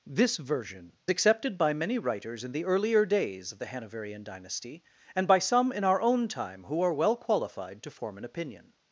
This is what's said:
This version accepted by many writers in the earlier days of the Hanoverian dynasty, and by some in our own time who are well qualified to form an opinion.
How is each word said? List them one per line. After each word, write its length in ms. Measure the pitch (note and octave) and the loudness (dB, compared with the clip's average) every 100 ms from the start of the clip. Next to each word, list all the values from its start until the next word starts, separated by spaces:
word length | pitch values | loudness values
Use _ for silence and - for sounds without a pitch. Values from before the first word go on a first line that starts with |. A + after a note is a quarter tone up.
This 320 | - C#3 A#3+ - | -4 0 2 0
version 560 | B2+ C#3 G2 F#2+ F2 _ - | -2 -4 -4 -14 -16 _ -2
accepted 500 | F3 G#3+ A3 C4+ F3+ | 4 4 4 0 2
by 140 | D#3 | 2
many 260 | D3+ E3+ B3 | 2 0 0
writers 440 | B2+ G#2+ A2+ A#2 | 0 -2 -6 -8
in 80 | B2 | -6
the 140 | C#3 F3 | -4 0
earlier 400 | F#3 A3 A3 G3+ | 2 4 4 4
days 460 | G3+ B2 F#2+ F#2 | 2 0 -4 -12
of 80 | G#2 | -10
the 80 | A#2 | -8
Hanoverian 560 | B2+ A2 A2+ G#2 G#2 | -8 -8 -8 -8 -8
dynasty, 580 | G#2 F#2+ F#2 - A#2+ D#3+ _ _ - | -10 -12 -10 -10 -10 -14 _ _ -6
and 140 | - F#3+ | -2 4
by 100 | F#3+ | 4
some 340 | - B3 B3+ | 6 2 2
in 120 | G#3+ | 0
our 180 | G3 F#3+ | 2 4
own 260 | A#3+ B3 A#3 | 4 2 0
time 360 | C3+ G2 F#2+ | -4 -6 -8
who 180 | F#2 D#3+ | -6 0
are 100 | F3+ | 0
well 240 | D3 F3 A#3 | 2 2 2
qualified 680 | - G3 G#2+ - F#2 G2+ | 0 0 0 -6 -10 -10
to 60 | D3 | -14
form 280 | - A2+ G2 | -8 -8 -8
an 60 | |
opinion. 500 | A#2 E3+ D#3 G2 - _ _ | -10 -8 -8 -10 -20 _ _